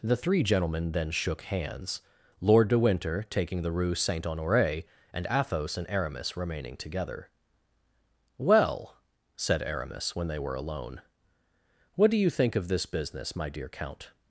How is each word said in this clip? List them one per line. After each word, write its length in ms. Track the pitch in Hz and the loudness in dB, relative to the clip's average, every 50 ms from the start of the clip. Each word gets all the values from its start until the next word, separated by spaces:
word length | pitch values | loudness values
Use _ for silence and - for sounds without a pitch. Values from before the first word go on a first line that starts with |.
| - | 2
The 140 | 110 123 | 2 0
three 240 | 120 - 175 196 185 | 2 2 2 2 2
gentlemen 520 | 127 95 104 95 87 82 80 82 85 82 78 | 4 4 4 2 2 0 0 -2 -2 0 0
then 180 | 85 80 78 | -2 -2 0
shook 320 | 73 - - 90 80 - - | -4 -2 -2 -2 -4 -4 -4
hands, 580 | - 101 92 78 - - - - - - - _ _ _ _ _ _ _ _ | -4 -4 -4 -4 -4 -8 -8 -8 -8 -10 -10 _ _ _ _ _ _ _ _
Lord 300 | 90 98 107 113 113 101 | 4 8 8 8 8 6
de 100 | 120 120 | 4 4
Winter 440 | 117 113 95 90 - 82 80 95 107 _ | 4 4 4 2 0 -2 -2 -2 -4 _
taking 320 | - 101 87 85 92 90 | -2 -2 -2 0 -2 -2
the 100 | 80 85 | -2 0
Rue 220 | 82 87 90 90 87 | 0 2 2 0 0
Saint 320 | - - - 87 80 78 | 0 -2 -2 -2 -2 -2
Honore, 580 | 85 80 80 80 80 101 123 104 78 76 80 - _ _ _ _ _ - | -4 -4 -2 0 2 4 4 4 2 0 -4 -8 _ _ _ _ _ -6
and 140 | 90 90 - | -6 -4 0
Athos 480 | 117 139 131 - - 78 76 - - | 0 0 0 0 -2 -2 -2 -4 -4
and 100 | 92 85 - | -6 -6 -2
Aramis 460 | 101 98 87 76 69 62 57 - - | -2 -2 -2 -2 -4 -6 -8 -8 -6
remaining 400 | 90 90 87 80 76 67 60 65 | -4 -4 -4 -4 -6 -6 -10 -10
together. 540 | - - 76 78 92 90 - - - - _ _ _ _ _ _ _ _ _ _ _ _ _ _ _ _ _ _ _ _ _ _ - | -12 -12 -6 -4 -4 -4 -4 -6 -10 -12 _ _ _ _ _ _ _ _ _ _ _ _ _ _ _ _ _ _ _ _ _ _ -4
"Well," 560 | 127 165 208 220 143 78 - - - - - _ _ _ _ _ _ _ _ | 4 6 6 6 6 4 0 -6 -8 -14 -18 _ _ _ _ _ _ _ _
said 260 | - - - 87 78 | -8 0 0 0 0
Aramis, 540 | 71 67 76 67 64 65 50 52 - - - | 0 -4 -4 -4 -6 -6 -8 -8 -8 -6 -4
when 120 | 90 85 | -4 -4
they 120 | 82 76 76 | -2 -2 -4
were 160 | 69 67 65 | -4 -4 -4
alone, 460 | 65 71 78 76 71 60 60 65 - _ _ _ _ _ _ _ _ _ _ _ _ _ _ _ _ _ _ _ | -4 -4 -6 -6 -6 -6 -8 -10 -14 _ _ _ _ _ _ _ _ _ _ _ _ _ _ _ _ _ _ _
"what 160 | - 202 214 | 4 4 4
do 80 | 226 | 6
you 140 | 214 202 175 | 4 4 2
think 240 | - - 131 113 - | 4 4 2 2 2
of 120 | 107 90 | 0 0
this 200 | 85 92 87 - | 2 0 0 0
business, 480 | - - 82 76 - - 67 58 - - | -2 -2 -4 -4 -4 -6 -8 -8 -6 -6
my 140 | - 78 73 | -4 -4 -4
dear 200 | 73 78 65 65 | -4 -6 -8 -8
count?" 420 | - - 82 71 - _ - - _ _ _ _ | -8 -8 -8 -8 -8 _ -16 -20 _ _ _ _